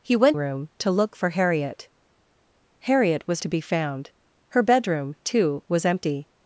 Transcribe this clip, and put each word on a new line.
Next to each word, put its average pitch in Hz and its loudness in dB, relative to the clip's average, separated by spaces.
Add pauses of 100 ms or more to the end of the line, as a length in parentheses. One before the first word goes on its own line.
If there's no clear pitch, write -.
He 247 0
went 247 4
room 143 -4 (100)
to - -2
look 180 0
for 180 -2
Harriet. 160 -2 (920)
Harriet 220 2
was 170 -2
to 170 -6
be 160 -2
found. 143 -4 (380)
Her 247 2
bedroom, 180 0
too, 156 0
was 170 0
empty. 160 -2 (160)